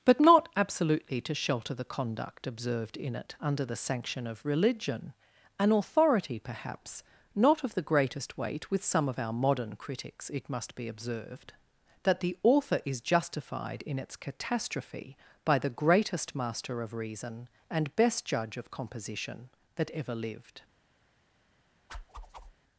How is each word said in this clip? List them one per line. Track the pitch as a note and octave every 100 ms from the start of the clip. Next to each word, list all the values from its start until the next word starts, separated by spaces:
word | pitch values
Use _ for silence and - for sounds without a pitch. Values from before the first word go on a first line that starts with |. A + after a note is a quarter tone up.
But | - B3
not | D4+ E4 - -
absolutely | G3 - D#3+ D#3 - B2+
to | -
shelter | D3+ - B2+ -
the | B2
conduct | B2 - A#2+ A2 B2+ - D3
observed | A2+ A#2+ A#2 A2 -
in | C#3 A#2
it | - -
under | D3+ C#3 B2
the | A#2
sanction | - B2 - C3+ A#2
of | A2 D3
Religion, | D3 G#3 A#3 - - - - _ _ _ -
an | G3+
authority, | G#3+ - - D#4+ A3+ - A2+
perhaps, | - A2+ C3 - - - _ _ _ G3
not | B3+ D#4 A#3+
of |
the | F#3+
greatest | D#3 D3+ C3+ - - -
weight | G2+ D#3 -
with | G3
some | - E3+ C#3+
of | B2+
our | A2+
modern | A2+ C3+ B2+ A2 A2
critics, | - C3 - - -
it | C#3+ -
must | B2+ -
be | - A#2
observed, | G#2+ A#2+ A2+ G#2+ B2+ - - _ _ _ _
that | - F3+
the | F3 -
Author | A3+ C#4+ - D3 -
is | B2+
justified | - E3+ - D3+ - B2 A#2 A2
in | - C3+
its | - -
catastrophe | - - - A#3+ - C3+ - - - - - _
by | - C#3
the | C#3+
greatest | A#2 D3+ F#3 G#3+ E3+ -
master | C#3+ A#2+ A2 - A#2+
of | A2+
reason, | A2+ A2 G#2+ A#2+ A2+ B2 _ _
and | E3 D3+ -
best | A#3 -
judge | - B2 A2+ A#2+
of | -
composition, | - A#2 A#2 G#2 G#2+ - G#2+ B2 _ _ -
that | D#3
ever | D#3+ C3 A#2
lived. | A2 A2 - - _ _ _ _ _ _ _ _ _ _ _ _ _ - - - - - - _ _